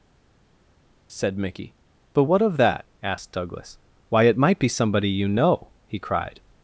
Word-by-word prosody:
said 95 - -4
Mickey. 95 -2 -8 0.4
"But 145 -1 +4
what 185 +8 +3
of 210 -10 +1
that?" 120 -3 +2 0.2
asked - - -6
Douglas. 90 -2 -10 0.3
"Why 110 0 +4
it 120 0 +6
might 190 +10 +4
be 130 - +2
somebody 105 -4 0
you 100 +1 -1
know!" 100 - +1 0.2
he - - -8
cried. - - -5
115 Hz, 155 wpm, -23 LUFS, 100-140 Hz, 0.4 s, it